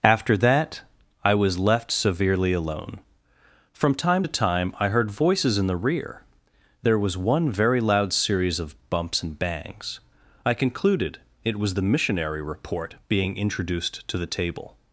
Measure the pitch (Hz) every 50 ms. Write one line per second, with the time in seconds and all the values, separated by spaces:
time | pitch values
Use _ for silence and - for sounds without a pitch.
0 | - 107 113 110 - - 113 95 113 120 131 147 156 - - - - _ _ _
1 | _ _ _ _ - 101 104 104 101 95 90 90 95 104 110 120 - - - -
2 | - 107 87 85 98 95 95 92 92 92 92 87 82 78 78 - - - - -
3 | - _ _ _ _ _ _ _ _ _ _ _ _ _ _ - - 143 135 -
4 | - 175 180 185 190 - - - 117 92 87 90 90 92 - - 104 101 104 120
5 | 113 107 104 - 151 175 196 190 - 131 104 101 98 95 90 87 95 131 170 156
6 | - - - - _ _ _ _ _ _ _ _ _ _ _ _ - 117 113 107
7 | 101 98 87 92 92 107 135 165 170 143 101 98 107 117 127 127 113 107 101 101
8 | 101 95 - - - - 104 92 90 90 82 85 82 76 - _ _ _ 90 85
9 | 85 87 - - - 82 76 - 90 87 82 76 - - - - - - - -
10 | _ _ _ _ _ _ _ _ _ 123 120 - 139 127 - - - 196 202 151
11 | 95 73 - - _ _ _ _ _ 113 107 104 104 101 90 98 92 98 120 -
12 | - - 104 87 80 78 78 78 76 76 76 - - - - 85 82 - - -
13 | _ _ 107 98 95 92 95 95 101 104 - - 90 82 87 85 - - - -
14 | - - - 90 87 - - - 90 85 82 - - - - _ _ _